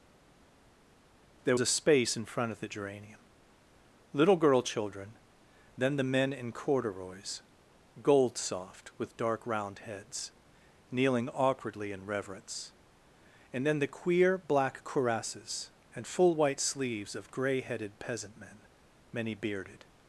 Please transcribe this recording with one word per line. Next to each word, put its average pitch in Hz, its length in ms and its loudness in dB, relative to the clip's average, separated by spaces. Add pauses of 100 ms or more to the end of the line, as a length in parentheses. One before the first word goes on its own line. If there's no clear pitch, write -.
(1400)
There 127 160 4
a 120 60 2
space 131 520 4
in 110 80 -6
front 117 260 -4
of 101 80 -10
the 107 80 -8
geranium 104 520 -12 (920)
little 165 260 6
girl 139 260 6
children, 104 560 -6 (580)
then 139 180 0
the 139 80 0
men 135 300 0
in 123 180 -8
corduroys, 98 880 -4 (600)
gold 135 340 4
soft, - 640 -10
with - 180 -6
dark 113 300 -4
round 104 340 -4
heads, - 520 -12 (580)
kneeling 127 400 2
awkwardly 120 640 -2
in 95 160 -10
reverence; 101 680 -8 (800)
and 131 100 -4
then 151 140 2
the 143 80 2
queer, 180 540 2
black 135 420 0
cuirasses - 880 -2 (240)
and 117 140 -10
full 180 260 4
white 143 260 2
sleeves 120 540 -4
of 104 160 -10
grey 131 320 0
headed 110 380 -8
peasant 107 360 -8
men, - 260 -20 (500)
many 113 240 -4
bearded. 101 500 -8 (240)